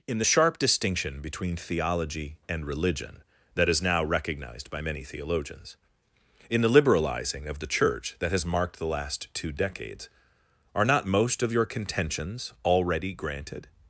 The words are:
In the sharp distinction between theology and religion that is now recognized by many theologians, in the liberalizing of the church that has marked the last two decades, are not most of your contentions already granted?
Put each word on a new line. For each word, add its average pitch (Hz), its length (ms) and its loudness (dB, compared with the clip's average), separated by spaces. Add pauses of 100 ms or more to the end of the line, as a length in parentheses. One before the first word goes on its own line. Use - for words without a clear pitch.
In 120 100 -2
the 110 80 2
sharp 160 360 4
distinction 76 600 0
between 85 360 -4
theology 82 800 -4 (100)
and 80 160 -4
religion 71 580 -2 (320)
that 85 140 4
is 85 140 2
now 87 220 2
recognized 73 680 -4
by 76 100 -6
many 76 260 -6
theologians, 73 760 -6 (720)
in 117 120 2
the 113 60 4
liberalizing 78 800 4
of 73 120 -6
the 73 60 -6
church - 540 0
that 87 120 0
has 90 120 0
marked 87 340 -2
the 82 80 -4
last 73 480 -6
two 78 180 -6
decades, 71 580 -6 (640)
are 104 120 4
not 135 200 4
most 104 360 2
of 117 100 0
your 117 140 4
contentions 95 840 -4 (120)
already 90 500 2
granted? 71 540 -8 (220)